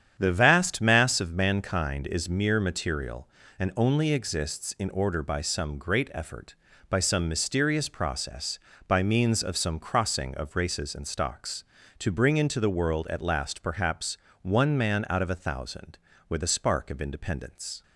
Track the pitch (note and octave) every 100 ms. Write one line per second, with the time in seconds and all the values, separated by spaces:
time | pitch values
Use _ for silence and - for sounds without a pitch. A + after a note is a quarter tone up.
0 | _ - F#2+ F2+ B2+ E3+ F3+ - A2+ A#2
1 | B2+ - F2 F2 F#2+ G2 - F#2 D2 C#2
2 | C2+ E2+ E2 F2+ G#2 A2 F#2 E2+ F2+ D2
3 | B1+ A#1+ - _ - - F#3 - A#2+ C#3+
4 | D#3 C#3+ - D#2+ C#2+ - - - F#2+ F#2
5 | G2 E2 D2 D2 D2 - D2+ D2 E2+ G#2+
6 | C#3 - - - - - _ - _ F#2+
7 | - F#2+ E2 D#2+ - C3+ D3 D3+ - -
8 | D#2 C2 - B1+ - - - - - F#2+
9 | F#2+ A2+ A#2+ A2 - F2 F2+ D#2+ - B2
10 | A2 - C2 C#2 D2+ F#2 F2 - D2+ D2
11 | C#2+ - C#2 - - - - - - -
12 | A2+ E2+ C3 D3+ D3 A#2 G#2 F2 E2 D#2+
13 | D#2+ E2 E2+ D#2 C#2 - - E2+ F2 D#2+
14 | - - _ _ F2+ G#2+ D3 C#3+ A2 G#2
15 | G#2+ F#2 F2+ F2+ - C2+ C2 - - -
16 | _ - _ D#2+ - - - D#2 - C#2
17 | C#2+ C2+ - C#2+ B1 - - - _